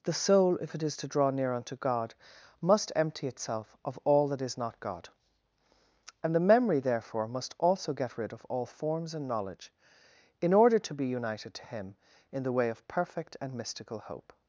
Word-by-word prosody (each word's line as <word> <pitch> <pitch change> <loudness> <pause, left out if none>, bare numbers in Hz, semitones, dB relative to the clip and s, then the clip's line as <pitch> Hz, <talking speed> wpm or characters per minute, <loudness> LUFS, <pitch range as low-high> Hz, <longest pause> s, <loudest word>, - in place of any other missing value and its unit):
The 170 - -1
soul, 185 +2 +5
if 160 0 -9
it 160 - -7
is 150 -3 -2
to 145 - -6
draw 140 0 +3
near 135 -1 -1
unto 125 +2 -6
God, 120 -3 -2 0.5
must 210 +4 +4
empty 155 -2 0
itself 110 -3 -7
of 140 -2 -7
all 145 0 +6
that 140 -1 -3
is 125 -2 -4
not 115 -3 -6
God; - - -8 1.1
and 160 0 0
the 165 - +5
memory, 210 - +6
therefore, 115 -3 -2
must 130 +2 -6
also 175 -2 +2
get 130 -3 -5
rid 110 -2 -6
of 115 - -15
all 125 -1 -3
forms 160 +5 -5
and 145 -4 -6
knowledge, 100 -7 -6 0.7
in 175 +3 +3
order 225 +2 +9
to 165 - -7
be 140 -2 -3
united 115 -3 -5
to - - -11
Him 100 -4 -11 0.4
in 135 -1 -5
the 130 - -1
way 125 -2 +2
of 115 - -10
perfect 175 -1 -4
and 135 -1 -7
mystical 115 -3 -8
Hope. - - -14
135 Hz, 195 wpm, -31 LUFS, 120-165 Hz, 1.1 s, order